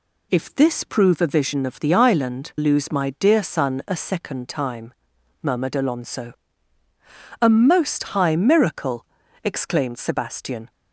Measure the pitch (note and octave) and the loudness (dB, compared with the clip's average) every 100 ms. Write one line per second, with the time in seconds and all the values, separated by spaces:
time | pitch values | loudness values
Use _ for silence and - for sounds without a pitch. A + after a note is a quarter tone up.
0 | _ _ _ E3+ - - D#4+ - - - | _ _ _ -2 -2 2 2 2 -2 2
1 | F#3+ F3 E3 D#3 C3+ C#3+ C3 - C#3+ F#3 | 4 4 0 0 0 -2 -4 -4 0 4
2 | B3+ F3 B2+ B2 C#3 - D3+ D3 - C#3+ | 4 2 -2 -6 -10 -2 2 2 0 -2
3 | C#3 - G3 A3 F#3+ - C#3 C3 - F3 | -2 0 2 2 0 -2 -2 -4 -4 -4
4 | - E3+ - C3 B2 - C3+ A#2 A#2 _ | -2 -4 -6 -8 -8 -6 -6 -6 -14 _
5 | _ _ _ _ D3+ B2 C3 C#3 C3+ B2 | _ _ _ _ -4 -2 -2 -2 -4 -6
6 | A#2 - A#2+ - _ _ _ _ _ _ | -8 -10 -10 -16 _ _ _ _ _ _
7 | _ - - - A3+ A3 B3 F4+ D4 - | _ -20 -20 0 4 6 6 4 2 -4
8 | - G3+ F3 D#3+ G#3+ D#4+ F3+ - C3+ A#2+ | -4 0 2 2 4 4 2 -2 -6 -6
9 | _ _ _ _ G#3+ - - E3 B2+ A#2+ | _ _ _ _ -6 -6 -2 -2 -2 -4
10 | - C3+ A2+ - - A#2 A2+ _ _ | -4 -2 -4 -8 -8 -10 -10 _ _